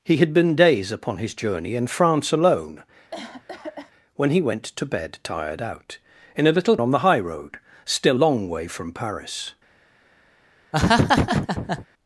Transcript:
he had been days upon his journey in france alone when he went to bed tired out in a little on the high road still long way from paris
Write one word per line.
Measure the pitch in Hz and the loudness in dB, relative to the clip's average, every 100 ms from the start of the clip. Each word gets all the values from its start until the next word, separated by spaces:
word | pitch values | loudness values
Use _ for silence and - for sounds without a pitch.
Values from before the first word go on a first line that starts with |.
he | - 156 | 2 2
had | 165 | 4
been | 160 170 | 4 2
days | 156 170 117 95 | 6 6 4 -2
upon | 107 - 92 | -6 -6 -6
his | 107 | -8
journey | - 110 87 90 120 | -4 -4 -4 -4 -4
in | 120 | -4
france | - 170 156 - | 2 2 2 0
alone | 156 175 131 78 76 - _ _ - - 254 - - - - - _ _ - | 2 4 2 -4 -16 -20 _ _ -14 -14 -18 -18 -16 -14 -16 -20 _ _ -4
when | 143 | 0
he | 175 | 2
went | 139 110 | 0 -4
to | - - | -8 -8
bed | 143 98 80 - | -6 -4 -6 -12
tired | - 85 76 80 | -10 -6 -6 -6
out | 113 - - - _ _ - - | -10 -10 -16 -20 _ _ -12 2
in | 151 | 2
a | |
little | 170 180 220 | 4 2 2
on | 120 | 2
the | 135 | 2
high | 190 147 | 4 2
road | 87 76 73 - _ _ | -2 -8 -12 -20 _ _
still | - - 151 127 | -8 0 2 4
long | 156 123 92 | 2 2 -2
way | 82 87 | -6 -8
from | - 85 | -10 -10
paris | - 113 85 - - - _ _ _ _ _ _ _ _ _ _ _ _ 156 - 233 - 277 - - - 190 - 180 - _ | -8 -8 -8 -10 -12 -12 _ _ _ _ _ _ _ _ _ _ _ _ 0 4 4 4 2 2 -2 -2 -6 -6 -8 -10 _